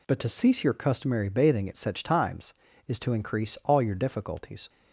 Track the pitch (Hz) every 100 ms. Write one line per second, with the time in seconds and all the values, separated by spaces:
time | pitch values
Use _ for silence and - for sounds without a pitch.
0 | - - 120 - 247 247 147 - 143 123
1 | 135 117 101 107 151 120 95 - - 92
2 | - 165 98 92 - _ _ _ - 117
3 | - 117 104 107 110 - - 143 113 95
4 | 127 113 - - - 104 - _ _